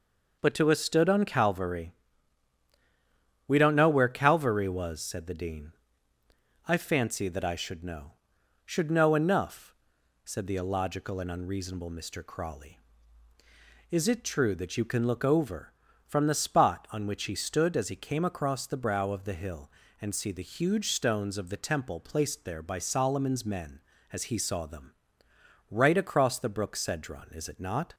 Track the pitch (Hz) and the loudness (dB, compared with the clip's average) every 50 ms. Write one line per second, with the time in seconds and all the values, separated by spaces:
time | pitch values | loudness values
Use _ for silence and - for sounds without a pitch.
0 | _ _ _ _ _ _ _ _ - 147 - - 160 151 160 - - - - 160 | _ _ _ _ _ _ _ _ 0 2 4 6 6 6 6 4 2 2 4 4
1 | 165 180 196 202 208 - - 135 110 104 95 90 92 87 87 85 82 85 _ _ | 6 6 6 4 2 2 4 4 4 4 4 0 -4 -4 -4 -6 -6 -10 _ _
2 | _ _ _ _ _ _ _ _ _ _ _ _ _ _ _ _ _ _ _ _ | _ _ _ _ _ _ _ _ _ _ _ _ _ _ _ _ _ _ _ _
3 | _ _ _ _ _ _ _ _ _ - 139 147 151 151 151 147 156 165 151 139 | _ _ _ _ _ _ _ _ _ 2 4 6 6 6 8 6 6 6 8 6
4 | 127 123 127 - 135 143 165 165 143 123 107 104 98 95 90 90 87 82 80 78 | 4 4 2 4 4 6 6 6 4 2 2 2 0 0 -2 -2 -4 -4 -6 -8
5 | - - - 90 82 87 87 80 87 82 80 76 71 78 - _ _ _ _ _ | -10 -8 -8 -8 -8 -8 -8 -6 -6 -8 -8 -10 -12 -16 -18 _ _ _ _ _
6 | _ _ _ _ _ _ _ _ _ _ _ _ _ - 170 170 - - 170 143 | _ _ _ _ _ _ _ _ _ _ _ _ _ -2 -2 -2 0 0 0 2
7 | 113 107 - - 104 92 85 95 90 87 87 85 - - 95 80 87 90 82 76 | 2 0 -2 -4 -4 -4 -2 -2 -2 -2 -4 -4 -6 -8 -8 -10 -8 -10 -10 -10
8 | 71 76 _ _ _ _ _ _ _ _ _ _ _ - - - 165 147 165 165 | -12 -16 _ _ _ _ _ _ _ _ _ _ _ -4 -2 -2 0 2 4 4
9 | 156 156 156 151 156 175 202 160 92 85 - - - - _ _ _ _ _ _ | 6 6 6 4 4 4 4 2 2 -2 -8 -18 -20 -20 _ _ _ _ _ _
10 | _ _ _ _ _ - - 113 98 90 98 92 90 92 98 95 92 92 87 95 | _ _ _ _ _ -8 -8 -8 -4 -2 -2 -2 -2 0 0 0 0 -2 -4 -6
11 | - - 98 92 90 90 87 90 90 90 98 98 90 85 92 90 85 85 85 82 | -6 -6 -6 -4 -4 -4 -6 -6 -4 -4 -4 -4 -4 -6 -8 -8 -8 -8 -8 -10
12 | - - - 87 80 - - - 87 80 76 - 71 76 - _ _ _ _ _ | -10 -10 -12 -12 -12 -12 -10 -8 -8 -8 -8 -12 -16 -20 -20 _ _ _ _ _
13 | _ _ - - - - _ _ _ - - - - - - - _ _ 170 170 | _ _ -20 -20 -20 -20 _ _ _ -20 -20 -20 -20 -20 -20 -20 _ _ -2 0
14 | 156 214 240 233 - - - 156 131 107 95 82 90 87 - 120 113 - - 120 | 2 2 0 0 -4 -4 0 2 2 2 2 -2 -6 -4 -2 -4 -2 0 0 0
15 | 117 120 120 120 - 135 151 165 151 110 90 76 - - _ _ _ _ _ _ | 2 0 0 0 2 4 4 2 2 -2 -8 -12 -12 -16 _ _ _ _ _ _
16 | _ _ - 147 147 151 147 - - - - 175 143 101 87 - - - - 107 | _ _ 0 0 2 2 2 0 -2 2 6 6 6 6 4 -2 -12 -10 -8 -6
17 | 104 101 101 - - - 101 - - - - 151 160 175 165 135 98 - 98 - | -4 -4 -4 -4 -4 -6 -6 -6 -6 -2 0 2 0 2 0 -2 -2 -2 -8 -10
18 | - - 147 151 175 175 - - 147 139 139 127 - - 139 131 123 113 101 101 | -8 -6 -4 -2 -2 -4 -2 -2 -2 -2 -2 -4 -6 -8 -8 -4 -2 0 0 0
19 | 98 98 101 98 98 104 95 80 101 95 87 76 73 _ _ _ _ _ _ _ | 0 -2 -2 -4 -4 -6 -6 -4 -6 -8 -8 -8 -12 _ _ _ _ _ _ _
20 | 110 104 101 - - 107 92 92 90 - - - 170 180 208 220 196 - - - | -6 -6 -4 -4 -4 -4 -6 -6 -10 -12 -6 -4 -2 0 0 0 0 -2 -2 0
21 | - 123 110 104 101 101 95 104 92 87 98 - - - 156 143 127 127 87 82 | 2 0 0 0 -2 -4 -6 -6 -6 -8 -8 -10 -4 -4 -4 -4 -2 -6 -10 -10
22 | _ - - 147 151 - - - _ 95 82 78 80 82 95 90 - - - 135 | _ -4 0 0 0 0 -2 -8 _ -10 -10 -8 -8 -8 -6 -6 -4 -2 0 0
23 | 131 135 139 139 139 131 131 123 107 107 101 90 82 76 69 71 _ _ _ _ | 2 2 2 0 0 0 0 -2 -2 -4 -4 -4 -6 -10 -14 -20 _ _ _ _
24 | _ _ - 92 - - - 98 - - 101 87 80 73 78 71 67 - _ _ | _ _ -10 -8 -6 -4 -4 -4 -2 -2 -2 -4 -4 -6 -10 -14 -16 -18 _ _
25 | _ _ _ _ _ _ _ _ _ - - _ _ _ 104 110 127 147 170 196 | _ _ _ _ _ _ _ _ _ -20 -20 _ _ _ 2 4 4 6 6 4
26 | 185 - - 151 135 123 - - - 117 98 104 104 - - - - - 92 80 | 0 2 4 4 4 4 2 -2 -4 -4 -2 -2 -4 -4 -4 -6 -4 -4 -4 -6
27 | 78 - 76 67 - - 76 80 80 - - - 92 92 104 135 170 _ - | -8 -12 -14 -14 -14 -14 -12 -12 -12 -12 -10 -10 -8 -4 -4 -4 -6 _ -10